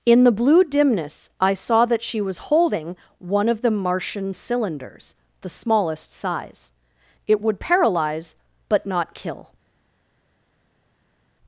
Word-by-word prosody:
In 240 Hz, +1 st, +6 dB
the 245 Hz, -, +7 dB
blue 275 Hz, -, +5 dB
dimness 275 Hz, -, +1 dB
I 190 Hz, +1 st, +3 dB
saw 225 Hz, +4 st, +4 dB
that 235 Hz, -2 st, -1 dB
she 230 Hz, -2 st, -1 dB
was 190 Hz, -3 st, -4 dB
holding 295 Hz, -, +1 dB, 0.2 s
one 205 Hz, +4 st, -1 dB
of 230 Hz, -2 st, 0 dB
the 240 Hz, -, +2 dB
Martian 195 Hz, -1 st, -3 dB
cylinders. 195 Hz, -, -3 dB, 0.3 s
The -, -, -8 dB
smallest 185 Hz, -9 st, +1 dB
size; -, -, -4 dB, 0.6 s
it 210 Hz, -1 st, +3 dB
would 215 Hz, -3 st, -1 dB
paralyze, 170 Hz, -, +1 dB, 0.3 s
but -, -, +1 dB
not -, -, -3 dB
kill. -, -, -11 dB
215 Hz, 125 wpm, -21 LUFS, 180-240 Hz, 0.6 s, the